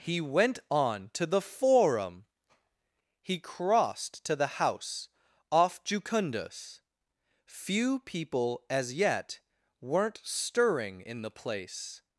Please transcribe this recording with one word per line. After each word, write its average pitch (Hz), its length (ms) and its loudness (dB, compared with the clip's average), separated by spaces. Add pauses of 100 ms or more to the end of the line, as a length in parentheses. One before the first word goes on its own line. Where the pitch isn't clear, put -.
He 170 160 0
went 170 380 2 (140)
on 113 400 0
to 175 140 -2
the 185 160 2
Forum; 127 800 4 (960)
he 185 160 -4
crossed 180 840 0
to 160 100 0
the 139 220 0
house - 540 -2 (420)
off 170 320 4
Jucundus; 190 960 -4 (680)
few 247 540 -2
people 123 720 -2
as 127 240 -2
yet 151 480 -2 (400)
weren't 180 420 -2
stirring 123 760 -2
in 117 200 -10
the 110 80 -6
place. - 680 -8 (180)